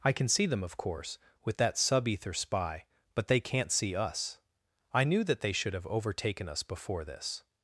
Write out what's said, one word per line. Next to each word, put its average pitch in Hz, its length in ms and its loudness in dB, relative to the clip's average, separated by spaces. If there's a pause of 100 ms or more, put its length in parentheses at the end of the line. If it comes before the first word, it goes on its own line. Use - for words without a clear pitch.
I 139 80 6
can 131 160 2
see 202 180 4
them, 120 180 0
of 87 140 -6
course, - 400 -6 (260)
with - 140 -2
that 117 200 2
sub 131 300 4
ether 101 260 -2
spy, 85 520 -2 (300)
but 113 120 0
they 127 120 6
can't 131 320 0
see 98 240 0
us! - 440 -4 (540)
I 127 100 4
knew 180 200 2
that 160 180 0
they 104 100 0
should 95 220 -2
have 92 140 -6
overtaken 107 640 -2
us 73 140 -6
before 90 420 -6
this. - 400 -10 (200)